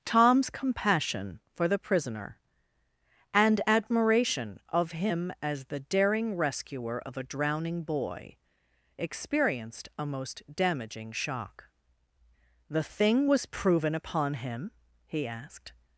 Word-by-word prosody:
Tom's 245 +3 +7
compassion 180 - 0
for 170 - +1
the 200 +2 +1
prisoner, 130 - -2 0.9
and 210 +1 +6
admiration 220 - +3
of 170 0 +1
him 175 0 -2
as 145 -3 -4
the 145 +2 -6
daring 200 +8 +2
rescuer 135 -6 -3
of 135 -1 -11
a 130 - -4
drowning 150 +5 -2
boy, 155 -2 -5 0.6
experienced 130 - -2
a 150 - -4
most 135 -2 -6
damaging 115 -11 -2
shock. 115 - -5 1.0
"The 160 +1 0
thing 225 - +3
was 280 -2 +4
proven 165 -5 +2
upon 155 -3 -2
him?" 120 -3 -7 0.3
he 150 -2 -3
asked. 115 - -11
160 Hz, 115 wpm, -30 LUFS, 135-210 Hz, 1.0 s, Tom's